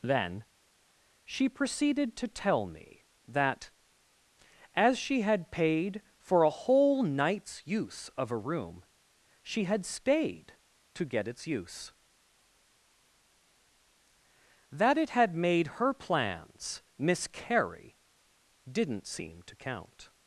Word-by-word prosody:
Then, 115 -6 -1 0.8
she 270 - 0
proceeded 280 -1 0
to 245 - -4
tell 195 - 0
me 80 -4 -17 0.2
that, 140 -2 0 1.0
as 235 +7 +6
she 255 +1 0
had 210 -6 +1
paid 165 +6 +1 0.2
for 175 -3 +4
a 155 - +8
whole 270 - +5
night's 155 +5 -1
use 210 +8 -5
of 130 -1 -3
a 120 - -1
room, 105 - -6 0.6
she 215 -3 -2
had 205 -1 -1
stayed 295 - 0 0.4
to - - -4
get - - -3
its - - -10
use. - - -6 2.8
That 285 - +4
it 320 -3 +1
had 235 -8 +4
made 170 +2 +1
her 265 +3 +4
plans 100 - -3 0.2
miscarry 170 +6 -1 0.7
didn't 130 - -2
seem 80 +2 -9
to - - -19
count. - - -11
180 Hz, 110 wpm, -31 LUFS, -, 2.8 s, a